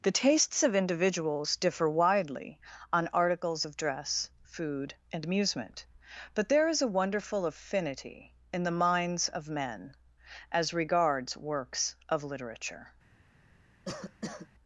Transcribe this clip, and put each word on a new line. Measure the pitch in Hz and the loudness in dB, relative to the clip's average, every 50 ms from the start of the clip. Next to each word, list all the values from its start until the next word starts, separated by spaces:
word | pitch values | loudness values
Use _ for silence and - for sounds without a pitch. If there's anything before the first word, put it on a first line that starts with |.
| - | 2
The | 190 190 | 2 0
tastes | - - 269 302 302 - - - - 330 | 4 6 6 6 6 4 2 2 2 2
of | 262 196 | 4 4
individuals | 196 190 180 175 160 185 190 180 180 160 160 147 143 147 - - | 4 2 2 2 2 2 2 2 2 -2 0 -2 -2 -2 -2 -2
differ | - - 175 - - 170 | 0 0 0 2 2 0
widely | 156 156 160 170 180 196 202 175 143 131 - - - 156 _ - - - - - _ | 2 4 4 6 6 6 4 2 -2 -6 -8 -10 -12 -16 _ -20 -20 -18 -18 -6 _
on | - 170 170 165 | 0 0 0 2
articles | - 170 175 175 180 170 - 170 165 151 - | 2 4 4 4 2 0 0 -2 -2 -2 -4
of | 156 147 | -6 -4
dress, | - 160 147 131 139 143 - - - - - - _ | -2 -2 -2 -2 -2 -6 -4 -4 -4 -4 -6 -12 _
food, | - - - - 170 151 143 139 139 143 - _ _ _ | -20 -16 -8 -6 -4 -4 -2 -4 -6 -8 -10 _ _ _
and | - 165 151 | -8 -6 -2
amusement; | 165 185 196 202 190 - 131 110 - - - - - - - - - - - - - - | 0 0 2 2 0 -2 -4 -8 -10 -12 -18 -18 -18 -20 -20 -20 -18 -18 -16 -16 -4 -2
but | 214 202 - | -2 2 4
there | 277 302 311 | 4 4 6
is | 330 320 285 285 | 4 2 2 0
a | 233 185 | 0 2
wonderful | 190 185 196 196 208 - - 214 202 180 | 0 0 2 0 -2 -4 -2 -2 0 0
affinity | 160 147 - - - - 196 170 143 135 - - - - - - - _ _ _ _ - | -2 -4 -4 -8 -2 -2 0 0 -2 -6 -6 -12 -14 -16 -16 -20 -20 _ _ _ _ -4
in | 180 | -2
the | 180 175 170 175 | 0 0 2 4
minds | 175 175 175 175 175 175 175 170 - | 4 4 4 2 0 0 -2 -2 -4
of | - - 175 151 151 | -4 -4 -6 -6 -4
men, | 156 147 139 123 110 101 - 143 - _ _ - _ _ - - - - - _ | -4 -4 -4 -4 -6 -10 -12 -16 -18 _ _ -20 _ _ -20 -20 -18 -18 -10 _
as | - 170 165 156 | 0 0 0 0
regards | - 170 165 156 180 170 170 156 139 135 127 - - | 0 -2 0 2 4 4 4 4 2 0 -4 -8 -10
works | - 143 151 151 139 123 - - - - - - _ _ | -10 -6 -4 -4 -4 -4 -6 -4 -4 -4 -4 -6 _ _
of | - 160 151 147 | -4 -2 -2 -2
literature. | 143 143 131 127 117 110 - - - - - 117 - _ _ _ _ _ _ _ _ _ _ _ _ _ _ _ _ _ _ _ - - - - - _ _ - - - - 170 _ _ _ _ | -6 -8 -8 -8 -10 -10 -10 -10 -12 -12 -12 -18 -20 _ _ _ _ _ _ _ _ _ _ _ _ _ _ _ _ _ _ _ -12 -10 -10 -12 -14 _ _ -12 -12 -12 -14 -16 _ _ _ _